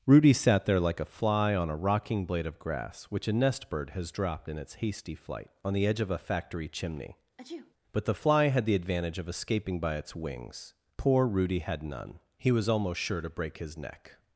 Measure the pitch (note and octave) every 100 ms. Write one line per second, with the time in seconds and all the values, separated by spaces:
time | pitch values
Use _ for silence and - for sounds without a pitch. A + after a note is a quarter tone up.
0 | - C#3+ D3+ B2+ - G2 - F#2+ E2+ E2+
1 | D#2 - A2 G#2+ G#2 G2+ E2 D#2 G2 G#2
2 | - A2 F2+ F2 D#2+ D2+ E2 C#2 A1 -
3 | - G2+ - A2 C3+ - - D#2 C#2+ F2
4 | E2+ - F#2 D#2 - D2+ C#2 - A2+ -
5 | - D#2 - A#1 - _ G2 G2 G2+ G#2+
6 | G2 F2 - F2+ - F2 D#2 - F2 D2+
7 | G1+ - _ - B3 E4 - _ _ A2
8 | - G#2 D3+ D3+ D3 C3 A2 G2 F2 F2
9 | E2+ E2+ E2 - - G#2+ F#2+ F2+ E2 D2+
10 | - E2 D#2+ B1 A1 - - _ _ -
11 | C#3 C3 B2+ F#2+ F#2 F2+ E2+ D#2 D2+ B1+
12 | G1+ - _ _ C3 A#2 G#2 A2 G2 E2+
13 | - F2+ D#2+ - D#2+ - D#2+ D2+ C2+ -
14 | - - _